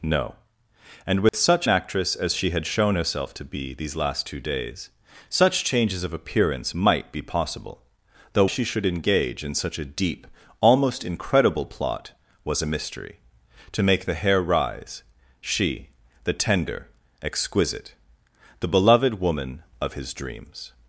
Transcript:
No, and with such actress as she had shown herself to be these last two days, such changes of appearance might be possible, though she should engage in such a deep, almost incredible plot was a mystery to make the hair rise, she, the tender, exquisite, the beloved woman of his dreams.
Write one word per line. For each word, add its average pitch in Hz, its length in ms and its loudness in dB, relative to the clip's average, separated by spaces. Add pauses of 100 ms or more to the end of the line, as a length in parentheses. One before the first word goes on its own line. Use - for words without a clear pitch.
No, 76 300 0 (720)
and 95 140 0
with 107 180 4
such 170 320 2
actress 92 460 0
as 90 200 -2
she 90 160 0
had 85 140 -2
shown 104 300 2
herself 80 400 -2
to 71 100 -12
be 67 300 -8
these 73 220 -6
last 73 300 -4
two 73 140 -10
days, 64 480 -6 (400)
such - 360 2
changes 104 380 0
of 82 100 -4
appearance 80 640 0
might 90 380 2
be 76 100 -6
possible, 71 580 -6 (540)
though 101 140 6
she 117 180 -2
should 101 220 -2
engage 85 580 0
in 73 100 -6
such - 240 -4
a 80 60 -6
deep, 82 420 -4 (360)
almost 127 420 4
incredible 92 600 2
plot - 460 -6 (320)
was 76 180 -2
a 80 40 -2
mystery 73 520 -6 (540)
to 107 100 -2
make 95 240 4
the 87 80 0
hair 98 280 2
rise, 73 600 -2 (400)
she, 71 460 -2 (360)
the 90 80 0
tender, 87 560 0 (340)
exquisite, - 720 -2 (680)
the 92 80 -2
beloved 110 520 4
woman 76 420 -2 (180)
of 71 140 -4
his 67 200 -10
dreams. - 580 -12 (160)